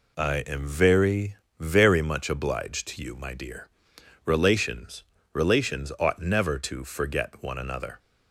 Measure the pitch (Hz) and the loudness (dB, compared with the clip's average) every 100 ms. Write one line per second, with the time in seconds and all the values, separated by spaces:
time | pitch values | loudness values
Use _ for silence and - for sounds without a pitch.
0 | _ - 76 71 - 71 71 73 92 92 | _ -4 -2 -2 -4 -6 -6 4 6 8
1 | 98 101 101 101 _ _ 80 95 107 85 | 4 2 -4 -10 _ _ 2 6 8 6
2 | 78 73 - 73 71 60 50 - - - | 2 -4 -4 -4 -2 -4 -6 -10 -12 -12
3 | 64 62 67 65 65 62 - _ _ - | -12 -10 -12 -10 -12 -14 -18 _ _ -20
4 | - _ - 80 95 107 - 58 - - | -20 _ 0 4 4 4 -2 -8 -14 -18
5 | _ _ _ 71 82 127 131 - 71 - | _ _ _ -2 2 2 0 -6 -8 -2
6 | 82 - 82 104 90 69 - 65 64 - | -2 0 -2 0 0 -4 -6 -10 -10 -6
7 | 71 73 - - 71 65 64 65 - - | -4 -4 -6 -10 -10 -8 -8 -8 -10 -14
8 | _ _ _ | _ _ _